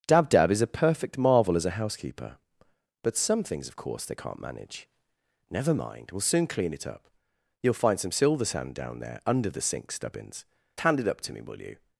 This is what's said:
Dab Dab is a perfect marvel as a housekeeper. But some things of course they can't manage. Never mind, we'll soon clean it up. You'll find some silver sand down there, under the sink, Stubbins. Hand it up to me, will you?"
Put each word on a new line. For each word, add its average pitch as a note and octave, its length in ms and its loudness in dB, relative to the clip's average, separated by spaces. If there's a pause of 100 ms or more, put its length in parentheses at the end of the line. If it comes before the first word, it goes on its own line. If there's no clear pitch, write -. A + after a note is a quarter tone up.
Dab D#3 220 6
Dab E2+ 220 6
is G#2 100 2
a A#2 60 2
perfect - 500 -2
marvel B2 380 6
as E2+ 100 0
a F2+ 60 0
housekeeper. D#2 680 -8 (640)
But A2+ 140 2
some A3 260 2
things D2 240 -6
of B1 80 -16
course - 300 -8
they - 100 -6
can't G1+ 240 -10
manage. A1+ 480 -12 (640)
Never C3+ 240 0
mind, A#1 380 -6
we'll G2 100 -6
soon E3+ 260 2
clean F2 260 -2
it C#2+ 120 -12
up. - 220 -10 (560)
You'll B2 100 4
find G#2+ 260 4
some F2+ 120 -4
silver C#3 340 2
sand C2 300 -4
down A#1+ 240 -8
there, A#1 260 -10
under A#2+ 240 2
the C2 120 -6
sink, - 300 -4
Stubbins. - 540 -10 (360)
Hand D#3 200 4
it G#2 80 0
up - 140 -2
to - 100 -10
me, G#1+ 80 -12
will G#1 200 -14
you?" - 160 -12 (220)